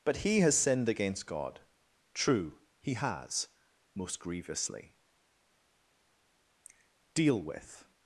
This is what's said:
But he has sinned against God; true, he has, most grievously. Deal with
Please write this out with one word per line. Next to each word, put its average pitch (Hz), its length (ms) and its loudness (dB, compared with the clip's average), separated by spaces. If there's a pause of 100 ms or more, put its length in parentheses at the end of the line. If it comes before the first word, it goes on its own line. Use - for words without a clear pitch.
But 139 140 0
he 214 220 2
has 165 180 6
sinned 127 320 2
against 98 380 -2
God; 71 340 -6 (540)
true, 95 420 2 (220)
he 135 160 -4
has, 95 540 -6 (440)
most 92 260 -8
grievously. 85 760 -8 (2250)
Deal 143 260 4
with - 480 -12 (180)